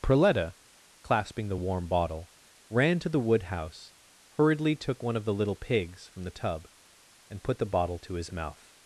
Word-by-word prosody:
Perletta, 135 - +5 0.5
clasping 110 - 0
the 95 -2 -3
warm 90 -1 -3
bottle, 85 -1 -1 0.4
ran 150 +10 +5
to 180 - -3
the 155 -2 +3
wood 115 -4 +4
house, 85 -4 -8 0.4
hurriedly 155 0 +4
took 135 -3 -5
one 120 -1 -1
of 105 - -5
the 110 - +1
little 100 -1 0
pigs 95 -7 -2
from 95 - -13
the 90 - -8
tub, - - -5 0.6
and 100 -2 -12
put 130 -2 -2
the - - +1
bottle 90 -4 0
to 95 - -11
his 85 0 -6
mouth. 80 -5 -9
100 Hz, 185 wpm, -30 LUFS, 90-130 Hz, 0.6 s, Perletta